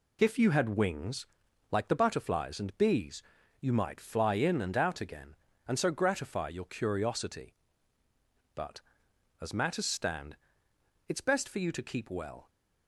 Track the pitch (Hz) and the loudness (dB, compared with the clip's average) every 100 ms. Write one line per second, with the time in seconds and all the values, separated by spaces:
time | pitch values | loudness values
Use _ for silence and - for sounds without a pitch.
0 | _ _ 214 - 220 147 113 104 101 78 | _ _ 2 6 6 6 2 2 2 0
1 | 82 131 - _ _ _ _ 107 - 156 | -6 -8 -10 _ _ _ _ -2 2 2
2 | 226 165 - 85 67 - 101 - 220 147 | 4 2 0 -2 -2 -6 -8 2 4 4
3 | 71 - - _ _ _ 135 120 82 - | -2 -14 -18 _ _ _ 0 2 0 -4
4 | - 113 110 101 156 165 92 104 175 - | -4 2 4 4 2 2 0 0 0 -2
5 | 87 73 69 - _ _ - 127 185 156 | -10 -10 -16 -20 _ _ -6 0 0 2
6 | 185 196 131 98 76 87 90 - 113 101 | 0 0 -4 -4 -4 -6 -10 -2 0 2
7 | 113 117 - - 65 _ _ _ _ _ | 0 -2 -6 -10 -16 _ _ _ _ _
8 | _ _ _ _ _ - 76 - _ _ | _ _ _ _ _ -10 -10 -10 _ _
9 | _ _ _ _ - 101 151 190 - - | _ _ _ _ -6 -2 -2 -2 -6 -4
10 | 95 78 73 - _ _ _ _ _ _ | -4 -4 -10 -18 _ _ _ _ _ _
11 | _ 170 - 269 - 208 175 - - 127 | _ -4 0 0 -2 -4 -4 -4 -6 -8
12 | - 92 76 62 - _ _ _ | -6 -8 -8 -12 -20 _ _ _